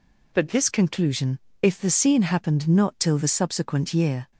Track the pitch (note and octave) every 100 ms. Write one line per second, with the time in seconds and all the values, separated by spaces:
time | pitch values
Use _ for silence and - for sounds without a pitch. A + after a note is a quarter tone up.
0 | _ _ _ - D#3 B3 - - F3+ -
1 | D#3+ C3 C3 C3 - - G3+ F3+ F#3+ -
2 | C#4 C#4+ F3 F3 - D3+ D#3 F3+ G#3 _
3 | E3+ D3 C#3+ - F3 - - C#3+ - E3
4 | E3 B2+ B2+